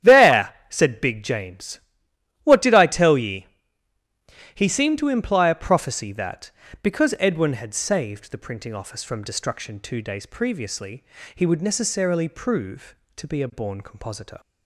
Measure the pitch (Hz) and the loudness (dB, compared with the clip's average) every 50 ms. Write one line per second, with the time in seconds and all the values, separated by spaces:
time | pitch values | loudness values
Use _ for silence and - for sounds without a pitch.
0 | - 226 262 277 247 170 127 107 98 - - _ _ _ - - 160 139 117 - | 10 10 10 10 10 8 8 4 2 -2 -10 _ _ _ 0 0 2 2 2 -2
1 | - 131 113 107 104 - 127 107 95 90 87 95 - - - - _ _ _ _ | -4 -4 -4 -4 -6 -6 -6 -6 -6 -10 -14 -16 -16 -16 -16 -18 _ _ _ _
2 | _ _ _ _ _ _ _ _ _ 302 277 - - 254 226 208 175 156 - - | _ _ _ _ _ _ _ _ _ 6 6 6 6 6 6 6 6 6 4 4
3 | 175 165 151 135 117 101 95 95 - _ _ _ _ _ _ _ _ _ _ _ | 4 4 4 4 0 -4 -8 -10 -12 _ _ _ _ _ _ _ _ _ _ _
4 | _ _ _ _ _ _ _ - - - _ - 202 190 - - 285 311 311 294 | _ _ _ _ _ _ _ -20 -20 -20 _ -2 0 0 2 0 0 0 0 0
5 | 294 285 262 233 - - 202 185 175 170 165 - - - 190 156 - 139 - - | 0 0 0 -2 0 0 2 2 4 2 2 -2 2 2 2 2 2 -4 -8 -8
6 | 113 104 98 104 95 90 - - - - _ _ - - - _ - 208 - - | -10 -10 -8 -8 -8 -10 -10 -14 -18 -20 _ _ -20 -20 -20 _ -6 -6 0 0
7 | 311 277 - - 185 196 170 156 165 151 135 107 120 110 - - - - 202 180 | -2 -2 0 0 0 -2 0 0 -2 -2 -2 -6 -10 -10 -8 -8 -4 -2 -2 -2
8 | 127 104 104 - - - - - - - 123 107 - 120 110 101 95 - - - | -2 -6 -10 -14 -14 -14 -16 -14 -12 -12 -12 -12 -10 -10 -10 -10 -12 -12 -14 -16
9 | - - 127 110 104 117 107 - - 131 113 - - - 107 101 - - 123 117 | -10 -8 -8 -8 -8 -8 -10 -6 -6 -6 -8 -8 -12 -14 -14 -14 -10 -8 -8 -8
10 | 107 107 101 101 - - - - 233 254 226 160 110 98 - - 104 98 107 131 | -6 -8 -10 -10 -12 -14 -6 -6 -4 -4 -4 -6 -8 -10 -10 -10 -12 -14 -16 -18
11 | _ _ _ - - - - - 180 165 170 151 175 208 202 - 226 - - 202 | _ _ _ -20 -20 -20 -2 -2 2 2 2 0 0 -4 -4 -2 -4 -4 -2 -2
12 | 190 180 175 165 165 160 _ - - 247 233 165 101 95 104 131 - - - _ | 0 0 0 -2 -2 -4 _ -6 -4 -2 -2 -2 -4 -6 -12 -16 -18 -20 -20 _
13 | _ _ _ - - 147 156 147 135 123 - - 113 101 98 98 - - - 104 | _ _ _ -16 -10 -8 -6 -4 -4 -6 -6 -8 -8 -8 -8 -10 -12 -16 -20 -14
14 | - 113 104 - 101 - - - _ _ _ _ _ | -12 -12 -12 -12 -14 -18 -20 -20 _ _ _ _ _